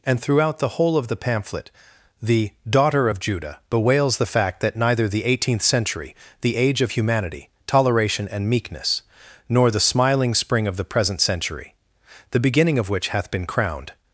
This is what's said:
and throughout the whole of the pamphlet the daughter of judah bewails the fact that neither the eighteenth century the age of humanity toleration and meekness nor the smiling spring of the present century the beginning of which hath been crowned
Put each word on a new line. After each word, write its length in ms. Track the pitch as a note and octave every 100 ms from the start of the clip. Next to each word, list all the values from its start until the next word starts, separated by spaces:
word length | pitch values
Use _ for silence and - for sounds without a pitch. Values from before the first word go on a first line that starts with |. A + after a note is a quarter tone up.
and 140 | - B2+
throughout 400 | - C#3+ D#3 D3+
the 100 | B2+
whole 280 | - E3+ D#3+
of 100 | A#2+
the 80 |
pamphlet 540 | A#2 - A2+ - E2+ - _ - _ _ _
the 280 | A2 A2+ G#2+ _ A2+
daughter 400 | C3 D3+ C#3+ A#2+
of 120 | F#2+
judah 380 | - F#2 D2+ - _
bewails 480 | A#2 A2 C#3 C#3+ -
the 80 |
fact 340 | A#2+ A#2 F#2+ -
that 160 | A2
neither 320 | G#2+ A#2 A#2 A2
the 160 | G#2+
eighteenth 400 | A#2 B2+ - A2+
century 520 | - B2 G#2+ E2 C#2+ - - _
the 160 | B2 A2+
age 240 | C3 C3+
of 120 | B2
humanity 600 | - A2 A2+ F2+ C#2+ - _ -
toleration 600 | C3+ C3 A#2 G#2+ - G2+
and 200 | G2+ G2+
meekness 540 | A#2+ - C#2 - - _ _ - - _
nor 200 | A#2+ B2
the 120 | G#2
smiling 520 | - B2 B2+ C3+ B2+
spring 340 | A2 - A#2 G#2+
of 80 | F#2
the 80 |
present 360 | F#2 A#2+ G2 F#2+
century 540 | - F2 - D2+ - _ _ _ _ - _
the 80 | B2
beginning 400 | C3 B2+ E3 C3+
of 100 | F#2+
which 200 | G2 -
hath 220 | G#2 -
been 160 | F#2+ F2
crowned 460 | - G2+ D2 C#2+ - _